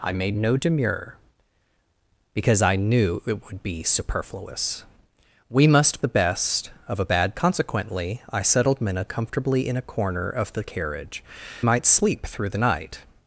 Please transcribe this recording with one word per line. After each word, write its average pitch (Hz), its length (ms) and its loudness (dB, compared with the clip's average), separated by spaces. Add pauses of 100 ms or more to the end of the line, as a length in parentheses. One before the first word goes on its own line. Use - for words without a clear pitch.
I 92 100 -2
made 95 240 -2
no 110 200 2
demur, 135 600 -2 (1160)
because 107 280 4
I 98 140 4
knew 104 500 2
it 107 200 -4
would 98 160 -12
be 82 200 -6
superfluous. - 1000 -4 (680)
We 139 180 8
must 147 340 6
the 139 80 0
best - 640 0 (160)
of 104 100 -4
a 98 80 0
bad 92 300 2
consequently 104 840 -2 (100)
I 101 120 -2
settled 131 380 4
Minna 95 220 -2
comfortably 131 640 -2
in 127 100 -2
a 127 40 -2
corner 92 480 -4
of - 240 -6
the 107 100 -6
carriage 76 600 -8 (360)
might 117 260 2
sleep - 400 4
through 101 240 -6
the 101 80 -4
night. 85 420 -2 (260)